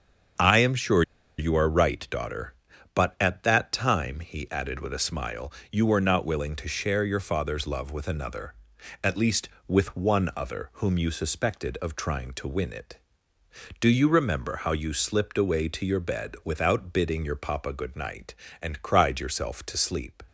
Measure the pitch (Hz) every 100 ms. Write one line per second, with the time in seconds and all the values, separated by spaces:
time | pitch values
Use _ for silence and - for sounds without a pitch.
0 | _ _ _ - 92 110 123 127 - 95
1 | 82 _ _ - 80 78 78 80 80 58
2 | - 62 58 57 60 _ _ - - -
3 | 90 - 95 90 113 113 - - 127 95
4 | 64 71 85 76 - 69 67 64 69 67
5 | - - 60 57 65 - - 104 110 104
6 | 95 92 - 76 73 76 82 - 104 101
7 | 104 101 - 80 73 76 73 69 69 73
8 | 82 78 64 52 - - - _ - -
9 | 98 95 113 98 - - - 95 95 -
10 | 95 101 90 - 64 52 - - 104 90
11 | 82 - 78 - 117 - 65 65 87 -
12 | - 71 64 64 - 73 76 55 - -
13 | _ _ _ _ _ - - - 117 123
14 | 147 165 127 71 62 - - 80 78 73
15 | - 104 104 - 98 80 82 - 95 95
16 | 87 - 104 - 80 80 82 110 90 92
17 | 82 80 76 71 - 73 - 69 64 67
18 | 62 - - - - - 82 73 - 95
19 | 76 64 65 - 60 - - - - 82
20 | - - -